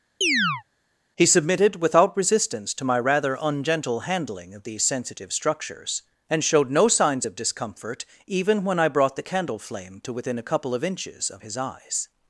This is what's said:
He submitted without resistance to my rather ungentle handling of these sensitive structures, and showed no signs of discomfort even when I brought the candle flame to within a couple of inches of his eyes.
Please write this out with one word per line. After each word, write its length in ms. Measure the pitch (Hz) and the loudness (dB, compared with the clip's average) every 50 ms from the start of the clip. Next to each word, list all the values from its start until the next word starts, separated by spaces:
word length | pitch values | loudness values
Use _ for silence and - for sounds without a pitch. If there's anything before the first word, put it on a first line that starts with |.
| _ _ _ _ - - 659 - 762 1077 1077 960 880 _ _ _ _ _ _ _ _ _ _ | _ _ _ _ -2 0 2 2 2 0 -2 -4 -8 _ _ _ _ _ _ _ _ _ _
He 100 | - 175 | 4 4
submitted 560 | 156 - 180 151 160 185 165 202 214 196 180 | 6 6 4 4 2 2 4 4 2 2 2
without 360 | 165 156 - 165 185 190 - | -2 6 8 6 6 6 4
resistance 560 | 202 185 - 220 214 - - - 107 101 - - | 0 2 2 2 2 0 -2 -6 -8 -8 -8 -8
to 100 | - - | -4 -2
my 160 | 127 123 123 | 0 0 2
rather 380 | 117 131 143 147 143 135 135 - | 2 2 2 2 2 -2 -4 -2
ungentle 600 | 156 151 147 143 131 156 160 160 143 - 120 113 | -2 -2 -2 -2 -2 -2 -2 -2 -2 -4 -4 -4
handling 520 | 104 156 185 185 151 113 104 90 87 90 98 | -2 -4 -4 -4 -4 -6 -8 -10 -12 -16 -18
of 100 | 104 _ | -14 _
these 200 | 120 110 104 - | -12 -4 -2 -2
sensitive 480 | - 143 127 117 - - - 98 90 | -2 -2 -2 -6 -8 -12 -14 -10 -8
structures, 680 | - - - 151 156 - - - - - 71 - - - _ _ _ _ _ _ | -6 -2 -2 -2 -2 -2 -8 -12 -12 -12 -10 -8 -8 -8 _ _ _ _ _ _
and 140 | 160 160 147 | -2 0 0
showed 260 | - 165 147 143 123 | 4 4 4 4 4
no 180 | 139 156 202 233 | 4 4 4 4
signs 360 | - - 185 151 139 127 120 | 4 4 2 2 2 0 -4
of 120 | 113 90 | -6 -6
discomfort 680 | 117 113 - - - 123 110 98 - - 107 123 - - _ - _ _ | -4 -6 -6 -4 -4 -8 -8 -8 -12 -10 -10 -10 -10 -12 _ -16 _ _
even 380 | - 196 185 180 202 214 208 185 | -4 -2 0 2 2 2 2 2
when 160 | 196 185 170 | 0 2 2
I 80 | 160 156 | 2 2
brought 280 | 135 147 135 135 - | 4 4 4 4 2
the 60 | - | -4
candle 380 | - - 180 190 180 139 113 104 | -8 -4 -4 -2 -2 -2 -6 -8
flame 420 | - - 117 101 90 92 95 101 - | -8 -10 -10 -10 -10 -12 -16 -12 -10
to 80 | 131 | -8
within 260 | 120 120 113 131 123 117 | -8 -6 -4 -4 -6 -6
a 100 | 113 - | -4 -2
couple 260 | 160 151 - 135 123 | -2 -2 -2 -2 -4
of 100 | 120 143 | -2 -2
inches 440 | 180 190 175 - - - - - - | -4 -6 -6 -10 -12 -8 -8 -8 -8
of 140 | 98 98 | -8 -10
his 160 | 104 110 101 | -14 -10 -6
eyes. 540 | 127 131 127 - 123 - - - - - _ _ _ _ | -6 -6 -6 -8 -12 -12 -6 -6 -6 -6 _ _ _ _